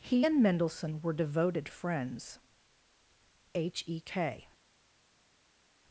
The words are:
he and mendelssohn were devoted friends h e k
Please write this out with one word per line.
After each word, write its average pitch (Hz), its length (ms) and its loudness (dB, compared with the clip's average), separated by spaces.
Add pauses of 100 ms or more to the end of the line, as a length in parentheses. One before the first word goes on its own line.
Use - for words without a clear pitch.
he 254 240 4
and 311 200 6
mendelssohn 165 580 2
were 165 100 0
devoted 160 560 0
friends 131 720 -6 (1160)
h 170 320 -4
e 165 120 -6
k - 480 -4 (1400)